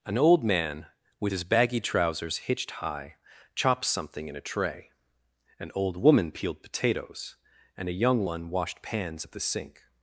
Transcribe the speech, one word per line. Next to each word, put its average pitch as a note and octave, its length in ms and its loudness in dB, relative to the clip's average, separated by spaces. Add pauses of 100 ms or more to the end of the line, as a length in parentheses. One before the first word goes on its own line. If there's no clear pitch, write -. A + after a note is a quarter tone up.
An G#2 140 -2
old D#3 260 6
man, E2 440 0 (320)
with G2+ 140 0
his F2+ 120 -2
baggy A#2 380 2
trousers E2+ 560 -2
hitched - 340 -4
high, C#2+ 460 -8 (400)
chopped B2+ 280 0
something D#2 440 -4
in D2 80 -10
a C#2+ 40 -8
tray, F2+ 500 -4 (680)
an - 160 -10
old F#2+ 220 0
woman G2+ 340 6
peeled - 320 -6
potatoes, - 720 -4 (420)
and F#2 120 -6
a F2+ 40 -4
young A2+ 320 2
one E2+ 280 -4
washed F2+ 320 -4
pans F2 420 -6
at - 80 -14
the - 80 -14
sink. - 460 -6 (200)